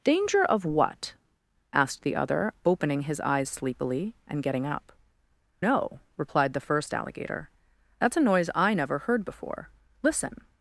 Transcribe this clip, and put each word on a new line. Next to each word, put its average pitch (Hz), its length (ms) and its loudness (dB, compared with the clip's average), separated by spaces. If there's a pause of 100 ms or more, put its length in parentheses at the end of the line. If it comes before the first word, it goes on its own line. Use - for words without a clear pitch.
"Danger 392 400 2
of 202 220 2
what?" - 480 0 (600)
asked 143 280 2
the - 140 -2
other, 151 380 0 (120)
opening 147 380 2
his 147 160 -4
eyes 139 300 0
sleepily, 135 680 -4 (120)
and 147 160 -4
getting 131 220 -2
up. - 260 -6 (720)
"know!" - 380 0 (180)
replied 139 360 2
the 139 60 -2
first - 340 -2
alligator. - 560 -8 (500)
"That's 247 180 2
a - 20 2
noise 185 360 4
I 196 180 4
never 143 260 0
heard 226 240 -2
before. - 460 -10 (320)
Listen!" - 440 -2 (160)